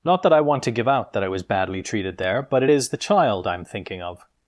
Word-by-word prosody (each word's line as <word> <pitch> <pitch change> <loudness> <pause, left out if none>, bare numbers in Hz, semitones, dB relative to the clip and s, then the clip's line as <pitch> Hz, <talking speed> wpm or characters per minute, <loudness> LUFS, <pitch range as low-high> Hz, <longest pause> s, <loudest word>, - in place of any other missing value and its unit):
Not 180 +3 +2
that 190 -5 +6
I 155 - +7
want 145 -3 0
to 125 - -1
give 120 +1 -3
out 135 -7 +1
that - - -2
I - - -2
was 95 -1 -5
badly 95 0 -3
treated 95 -4 -5
there, 95 +7 -1
but 130 -1 0
it 135 - +4
is 140 -4 +4
the 150 - -5
child 105 - +1
I'm 90 -1 -4
thinking 95 +2 -10
of. 90 0 -12
115 Hz, 280 wpm, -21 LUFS, 95-140 Hz, -, I